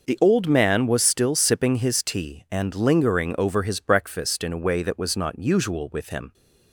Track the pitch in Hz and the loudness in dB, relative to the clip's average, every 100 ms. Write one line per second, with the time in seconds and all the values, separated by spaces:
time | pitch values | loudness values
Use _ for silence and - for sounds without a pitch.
0 | - 120 180 233 170 143 101 101 123 117 | -4 2 4 4 4 4 4 2 2 2
1 | - - 123 151 - 113 127 127 127 120 | 2 0 0 0 0 2 2 0 0 -2
2 | - 101 76 71 _ 95 98 90 120 165 | -4 -6 -8 -12 _ -4 -4 0 2 4
3 | 131 90 82 - 98 101 98 95 - 98 | 4 0 -2 0 0 0 -2 -6 2 2
4 | - - 73 - 85 85 90 87 85 - | 2 -8 -6 -4 -4 -2 0 0 -2 -4
5 | 90 95 82 - 107 190 120 82 71 76 | -4 -2 -4 -4 0 0 0 -6 -6 -8
6 | - 71 71 _ _ _ _ | -8 -10 -12 _ _ _ _